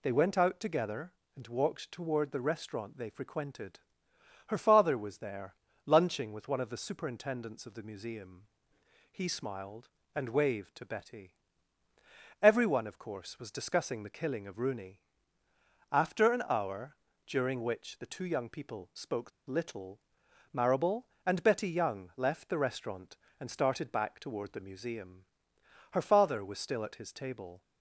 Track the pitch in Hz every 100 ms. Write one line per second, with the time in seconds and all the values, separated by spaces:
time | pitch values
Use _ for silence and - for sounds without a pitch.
0 | 139 120 180 190 180 - 196 156 107 110
1 | 175 _ _ - 110 120 143 - - -
2 | 165 151 147 135 131 165 - 131 104 135
3 | 113 - 135 160 143 - 98 - _ _
4 | _ _ - - - 220 - 214 175 127
5 | 104 - 107 98 95 _ _ _ - 151
6 | 175 - 110 107 - 131 117 120 - 170
7 | 147 117 143 127 113 110 120 104 107 104
8 | 113 110 92 90 107 _ _ _ _ _
9 | _ - 180 - 117 98 98 110 - _
10 | _ 151 123 127 147 110 95 - 104 110
11 | - 113 92 _ _ _ _ _ _ _
12 | _ - - - 208 220 226 131 110 -
13 | 117 98 - - 117 - - 180 - 113
14 | 101 - 160 120 101 95 127 120 92 98
15 | _ _ _ _ _ _ _ _ _ 143
16 | 160 - 220 247 - 117 98 98 135 _
17 | _ _ - 135 127 131 117 113 - -
18 | - - 185 147 117 - 139 110 87 -
19 | - 123 - _ - 143 165 101 95 101
20 | _ _ _ _ _ 131 123 135 170 226
21 | - _ - 185 220 196 190 165 160 101
22 | 90 - 131 147 - 165 135 - - 95
23 | 92 - _ _ 131 - 135 131 143 113
24 | 107 - 147 107 101 104 95 95 120 113
25 | 92 92 _ _ _ _ _ - - 185
26 | - 208 190 117 98 101 - 123 107 -
27 | 107 - 135 117 90 92 _ _